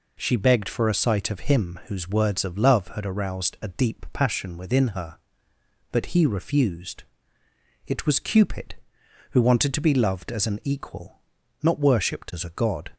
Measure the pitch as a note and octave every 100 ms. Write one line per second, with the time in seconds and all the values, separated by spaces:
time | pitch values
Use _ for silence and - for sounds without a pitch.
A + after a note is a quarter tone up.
0 | _ - - A#2 A#2 B2 G2+ - A2 G#2
1 | B2 G#2+ - G2+ - C3+ F2 E2+ - G2
2 | F2 G#2 G#2+ F#2+ F#2 F2+ B2+ A2+ - -
3 | G2 F#2+ G2 F#2 F2+ - G#2 - B2 -
4 | - - C3 - F#2 E2+ F2+ C3 B2+ F#2+
5 | E2 - _ _ _ _ _ _ _ A#2+
6 | - F3 D3 G2 - C#3+ A2+ E2+ F2+ -
7 | - _ _ _ _ _ _ _ - C3+
8 | - C#3+ - G#3+ G#3 - - - _ _
9 | _ _ _ B2+ A#2 A#2+ C#3 C#3+ D#3 C#3
10 | G#2 F#2+ - A#2 A2+ G#2 C#3 C#3 - F#2
11 | F2 _ _ _ _ _ D#3 E3 C#3+ A#2
12 | - - - F2 E2+ - A#2 E2 E2+